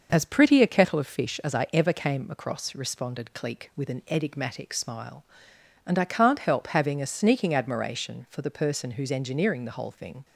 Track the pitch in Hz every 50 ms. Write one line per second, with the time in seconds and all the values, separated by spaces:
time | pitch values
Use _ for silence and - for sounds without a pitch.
0 | _ _ 190 160 - _ - - 294 294 294 277 240 - - - 185 - - 151
1 | 135 - - - 123 107 - - - 151 135 120 135 - - 160 156 175 160 -
2 | - 147 139 135 127 - - - - 127 - - - - - 131 131 - - -
3 | 131 123 123 123 117 - _ - - 120 120 _ - - _ - 139 - 127 127
4 | _ - 160 160 156 147 - 139 135 123 - - 139 _ - - - - 117 113
5 | 113 117 127 139 _ _ _ - - - _ _ _ _ _ _ _ - 180 185
6 | 180 - - - 226 240 285 285 - - 143 120 - - - 160 147 147 143 143
7 | 139 - - - - 214 254 247 - 175 151 135 117 123 123 113 110 117 117 -
8 | - - 113 120 127 _ - - 139 147 _ - 156 147 143 - - 127 110 120
9 | 139 127 135 131 135 123 131 147 185 220 170 123 123 117 - - 117 110 - _
10 | - 90 - 123 139 _ _